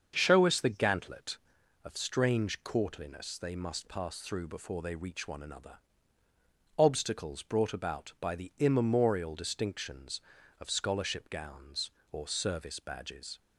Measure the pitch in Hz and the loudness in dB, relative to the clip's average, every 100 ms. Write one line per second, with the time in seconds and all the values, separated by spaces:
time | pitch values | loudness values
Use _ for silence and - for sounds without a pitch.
0 | _ - - 185 180 - 123 101 107 95 | _ 0 8 10 8 6 0 4 4 4
1 | - - - - _ _ _ _ - - | -2 -12 -12 -12 _ _ _ _ -12 -8
2 | - - 127 120 104 - - 120 104 - | -2 4 4 4 0 -4 0 0 0 -4
3 | 80 - - - 87 90 87 82 - 101 | -12 -12 -12 -8 -6 -4 -4 -6 -8 -6
4 | 87 - - 95 82 87 - 90 85 82 | -4 -6 -6 -4 -4 -8 -6 -4 -4 -4
5 | 92 - - 73 73 69 71 64 _ _ | -6 -6 -8 -8 -8 -12 -16 -20 _ _
6 | _ _ _ _ _ _ _ - 151 135 | _ _ _ _ _ _ _ 6 6 6
7 | - 110 78 71 - 110 107 98 87 73 | -4 -4 -6 -8 -2 2 2 0 -4 -6
8 | - _ 87 87 90 _ 143 135 117 120 | -12 _ -4 -4 -8 _ 4 4 4 6
9 | 117 98 82 78 85 - 104 - - 67 | 6 2 -2 -6 -6 -2 -4 -4 -10 -12
10 | 67 - - - - _ 82 - 101 98 | -12 -12 -12 -20 -20 _ -4 -2 0 -2
11 | 92 - - 80 76 69 69 - - _ | -2 -6 -6 -8 -8 -12 -12 -8 -8 _
12 | _ 76 73 - 104 85 71 - - 67 | _ -10 -6 -2 -2 -2 -6 -12 -10 -10
13 | - 71 - - _ | -10 -12 -14 -14 _